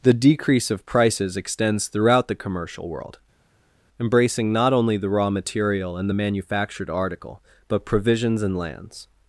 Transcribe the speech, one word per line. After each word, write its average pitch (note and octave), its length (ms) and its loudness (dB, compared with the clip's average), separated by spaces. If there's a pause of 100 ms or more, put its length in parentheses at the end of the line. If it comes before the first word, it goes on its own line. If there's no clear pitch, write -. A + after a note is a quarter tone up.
The B2 120 6
decrease C3 560 2
of G2 160 -6
prices G#2 500 0
extends G#2+ 500 -2
throughout A#2+ 400 2
the G#2+ 60 -4
commercial F2 560 -8
world, D2+ 300 -12 (800)
embracing A#2+ 520 2
not A#2+ 200 4
only A#2 240 4
the G2 140 -2
raw G2+ 180 2
material G2 680 -2
and F#2+ 120 -2
the G2+ 60 0
manufactured G2+ 760 -4
article, F2 500 -6 (280)
but G#2 180 -2
provisions A2+ 560 2
and F#2+ 140 -2
lands. F2 520 -10 (200)